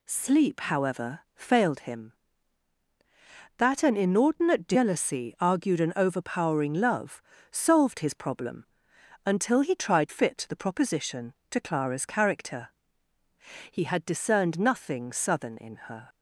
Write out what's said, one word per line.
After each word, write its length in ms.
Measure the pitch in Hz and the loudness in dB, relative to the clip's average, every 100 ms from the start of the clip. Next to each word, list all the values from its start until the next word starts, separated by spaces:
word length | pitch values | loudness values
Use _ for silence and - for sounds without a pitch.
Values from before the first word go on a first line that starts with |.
Sleep, 540 | - - - 294 277 - | -8 -8 2 4 4 0
however, 580 | - 147 135 127 120 151 _ | -2 0 0 -2 -8 -8 _
failed 460 | _ - 247 185 135 | _ 2 4 4 0
him. 320 | - 117 110 _ _ _ _ _ _ _ _ _ _ _ - - - - | -8 -12 -12 _ _ _ _ _ _ _ _ _ _ _ -20 -20 -20 -2
That 260 | 240 277 | 0 4
an 120 | 311 | 2
inordinate 720 | 202 185 190 285 - 339 254 170 | 4 2 4 4 2 2 0 2
jealousy 680 | 254 233 160 - 135 120 - | 2 2 0 -2 -4 -8 0
argued 400 | 175 185 196 175 | 0 2 0 0
an 140 | 165 | 0
overpowering 800 | 185 190 180 - 185 165 156 147 | 2 0 0 -6 -2 0 0 0
love, 480 | 156 240 175 - - _ - _ | 0 0 0 -6 -18 _ -20 _
solved 480 | - - 330 269 - | -2 4 6 4 0
his 160 | 151 | -4
problem 500 | - 139 127 120 117 - _ _ _ - - | -4 -8 -6 -8 -10 -18 _ _ _ -20 -8
until 380 | - 202 - 247 | -2 -2 2 2
he 140 | 285 | 2
tried 360 | 370 - 175 151 | -2 2 2 2
fit 380 | - 233 - - | 0 0 0 -10
the 60 | - | -6
proposition 800 | 196 180 269 156 - - 233 _ _ | -4 -2 -2 -2 -6 -10 -12 _ _
to 120 | 247 | -8
Clara's 440 | - 151 131 131 - | -4 -2 -2 -4 -4
character. 640 | - 208 160 - 127 117 _ _ _ _ _ _ _ - - - | 0 0 0 -8 -12 -12 _ _ _ _ _ _ _ -20 -20 -10
He 120 | - | -4
had 200 | 165 175 | -2 -2
discerned 560 | - 160 - 214 175 165 | -4 -6 0 2 2 2
nothing 540 | 233 240 - 131 123 | 0 0 -6 -8 -6
southern 420 | - - 160 123 113 | -6 -2 -2 -4 -12
in 200 | 110 107 - | -16 -18 -16
her. 220 | 113 117 _ | -16 -18 _